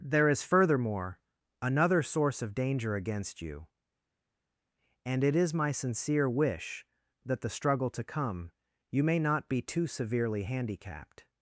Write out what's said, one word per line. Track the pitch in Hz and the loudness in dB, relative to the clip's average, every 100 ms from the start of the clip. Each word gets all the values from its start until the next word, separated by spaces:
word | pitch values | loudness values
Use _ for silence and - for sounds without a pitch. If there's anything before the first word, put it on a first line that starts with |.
There | 135 151 151 | 2 4 4
is | 139 | 4
furthermore | - 185 185 139 117 101 92 90 _ _ _ _ | 4 4 6 4 2 -2 -4 -8 _ _ _ _
another | 127 135 175 180 | 0 2 4 4
source | 139 160 143 - | 2 2 2 0
of | 110 | -6
danger | 101 127 135 113 | -2 0 0 0
against | 101 95 104 95 - | -2 -2 -4 -6 -8
you, | 82 73 78 _ _ _ _ _ _ _ _ _ _ _ _ _ | -10 -10 -14 _ _ _ _ _ _ _ _ _ _ _ _ _
and | 123 131 | -4 0
it | 139 156 | 2 2
is | 175 | 2
my | 160 147 | 0 -2
sincere | 135 131 113 - 147 135 | -2 -4 -4 0 2 2
wish | 120 151 82 - - - _ _ _ 123 | 2 0 0 -8 -14 -18 _ _ _ -6
that | 127 | -4
the | 113 | -4
struggle | - 147 139 127 | -2 0 0 -2
to | - | -4
come | 113 156 131 90 85 _ _ _ _ | -6 -4 -4 -4 -8 _ _ _ _
you | 131 | 0
may | 156 170 | 2 2
not | 156 151 - | 2 0 0
be | 127 | -4
too | - 170 165 | -2 -2 -2
severely | - 113 120 117 107 | -4 -2 0 0 -2
handicapped. | 95 127 117 98 101 78 - - _ _ | -4 -4 -4 -6 -10 -14 -16 -20 _ _